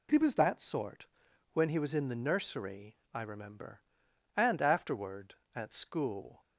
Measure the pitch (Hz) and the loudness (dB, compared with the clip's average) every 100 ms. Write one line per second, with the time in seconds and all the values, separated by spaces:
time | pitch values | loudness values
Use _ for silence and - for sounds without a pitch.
0 | - 302 302 - 160 - - 139 101 - | 4 4 4 4 4 2 -6 -4 -4 -10
1 | - _ _ _ _ 160 160 160 147 151 | -20 _ _ _ _ 2 2 2 0 0
2 | 139 120 127 190 - 135 98 98 104 _ | -2 -2 0 -2 -2 -6 -8 -10 -16 _
3 | _ 117 110 104 104 104 - - _ _ | _ -10 -8 -10 -12 -12 -14 -14 _ _
4 | _ _ _ - 240 170 143 170 - 117 | _ _ _ 2 2 4 4 4 2 -4
5 | 98 98 98 - _ 123 110 - - 165 | -4 -10 -14 -20 _ -8 -8 -10 -6 -2
6 | 135 101 62 - _ | -2 -4 -10 -20 _